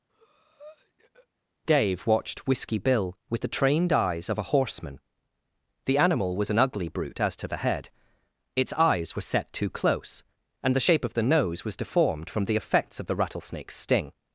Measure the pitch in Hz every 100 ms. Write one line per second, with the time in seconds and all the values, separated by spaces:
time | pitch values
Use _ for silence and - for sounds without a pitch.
0 | _ _ 440 _ _ _ 605 640 _ _
1 | _ - _ _ _ _ - 147 104 92
2 | - 110 - - - 131 - 107 131 123
3 | 92 - _ 117 120 - 135 151 175 139
4 | 98 85 85 101 95 143 131 - 76 67
5 | _ _ _ _ _ _ _ _ - 135
6 | 180 139 92 90 104 107 131 104 85 92
7 | 76 - 104 - 85 82 131 82 - _
8 | _ _ _ _ _ - 127 - 165 98
9 | 82 - - 117 - - 101 - 175 107
10 | - - _ _ _ _ 131 127 - 160
11 | 117 - 113 156 98 85 113 - - 175
12 | 143 78 80 110 98 107 - 170 - -
13 | 92 95 92 87 - 76 - - - 117
14 | 71 _ _